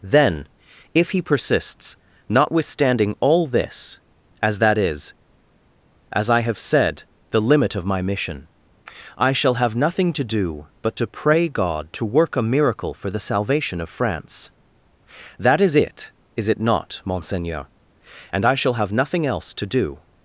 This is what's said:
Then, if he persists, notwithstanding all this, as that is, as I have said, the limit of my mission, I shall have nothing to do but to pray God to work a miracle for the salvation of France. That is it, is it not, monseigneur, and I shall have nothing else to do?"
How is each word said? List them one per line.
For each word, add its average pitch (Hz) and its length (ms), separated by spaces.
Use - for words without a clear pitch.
Then, 98 460
if 170 180
he 185 100
persists, - 720
notwithstanding 123 920
all 165 260
this, - 540
as 107 180
that 107 180
is, 82 360
as 107 160
I 117 120
have 117 180
said, 98 440
the 113 100
limit 123 340
of 90 100
my 95 160
mission, 92 480
I 131 160
shall 131 220
have 117 200
nothing 170 380
to 139 120
do 90 420
but - 160
to 117 100
pray 160 420
God 85 440
to - 140
work 139 300
a 127 60
miracle 113 520
for - 160
the 101 100
salvation 107 600
of 82 100
France. - 600
That 131 220
is 175 160
it, - 360
is 104 120
it 110 120
not, 110 440
monseigneur, 85 640
and 98 140
I 131 80
shall 131 200
have 104 180
nothing 143 340
else 104 300
to 104 100
do?" 95 340